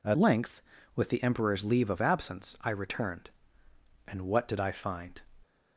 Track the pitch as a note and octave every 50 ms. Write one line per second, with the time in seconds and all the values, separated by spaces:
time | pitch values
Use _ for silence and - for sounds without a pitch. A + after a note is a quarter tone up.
0 | - G#2 G#2+ D#3 G#3+ A3 B2 A2 B2 - - - _ _ - - - _ _ -
1 | G#2 - A#2+ A#2 - B2 A#2+ - A2 G#2 G2+ F#2 G2+ G#2 A#2+ B2 A#2+ G2+ F#2+ E2+
2 | A2 C#3+ F#3 D#3 - - F#2 G2+ - - - - - A#2+ G#2+ G2 G2 - - -
3 | A#2+ G2 F2 - - - _ _ _ _ _ - _ - - - _ _ - _
4 | _ - G2+ F#2+ F#2 F#2 G2+ A#2 A#2 - A2 G2 G2 G2 - - - G2+ F#2 F2
5 | F2 E2+ - - - - - - - _ _ _ _ _ _